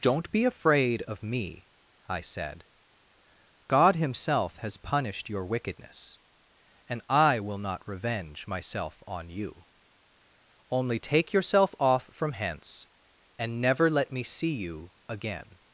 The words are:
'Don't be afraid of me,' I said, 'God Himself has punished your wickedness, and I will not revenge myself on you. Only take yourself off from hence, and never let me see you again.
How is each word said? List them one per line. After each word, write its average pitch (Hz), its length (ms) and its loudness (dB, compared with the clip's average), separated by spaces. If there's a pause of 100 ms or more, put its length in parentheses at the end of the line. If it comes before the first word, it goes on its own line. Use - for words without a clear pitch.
'Don't 139 300 2
be 214 140 2
afraid 139 580 2
of 107 180 -8
me,' 104 460 -6 (420)
I 90 120 -4
said, 82 440 -6 (1000)
'God 165 280 6
Himself 135 640 0
has - 200 -6
punished 139 520 -4
your 98 160 -4
wickedness, 92 720 -6 (720)
and 120 180 -6
I 139 320 4
will 101 200 -4
not 98 280 -4
revenge 98 600 -6
myself 92 600 -4
on 85 220 -8
you. 95 360 -8 (1040)
Only 127 300 0
take 156 320 2
yourself 196 480 4
off 131 320 4
from 151 200 -4
hence, 92 560 -6 (500)
and 117 240 -4
never 135 280 4
let 143 220 0
me 127 120 -6
see 165 300 0
you 85 360 -6 (180)
again. 104 480 -8 (180)